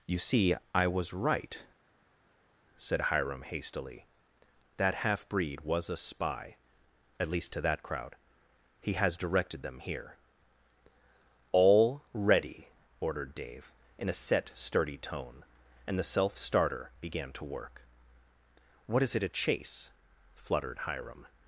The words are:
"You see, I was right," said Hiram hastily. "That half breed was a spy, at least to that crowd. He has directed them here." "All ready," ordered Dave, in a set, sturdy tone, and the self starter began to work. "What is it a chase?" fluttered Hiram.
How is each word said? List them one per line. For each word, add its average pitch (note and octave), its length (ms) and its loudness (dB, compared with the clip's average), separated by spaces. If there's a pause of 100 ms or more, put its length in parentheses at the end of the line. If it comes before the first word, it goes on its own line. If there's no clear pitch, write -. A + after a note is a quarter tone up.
"You F2+ 120 0
see, F#2+ 380 4 (180)
I F#2 140 4
was F2+ 260 -2
right," A2 500 -4 (1120)
said D#2+ 240 -2
Hiram C#2 400 0
hastily. C2 680 -10 (720)
"That F#2+ 260 0
half G#2 240 0
breed D#2 340 -2
was E2 280 0
a F2 80 -4
spy, - 580 -4 (640)
at E2+ 100 0
least E2 240 -2
to E2 80 -4
that D#2 220 0
crowd. B1+ 320 -8 (680)
He G#2 120 -2
has F2+ 240 0
directed F2 440 0
them C2+ 200 -10
here." - 380 -10 (1300)
"All G#2+ 520 8 (100)
ready," F#2+ 540 4 (320)
ordered D2 340 -2
Dave, B1 380 -12 (260)
in G2+ 100 -2
a F2 60 0
set, - 400 2
sturdy D2+ 440 0
tone, C2+ 480 -10 (420)
and F#2+ 100 0
the - 140 0
self G2 260 2
starter C#2 640 0
began D#2 320 -6
to - 120 -8
work. C2+ 380 -10 (1040)
"What B2 160 2
is B2+ 120 0
it G#2 80 2
a F#2 60 0
chase?" - 600 -4 (440)
fluttered C#2 440 -4
Hiram. B1 480 -8 (220)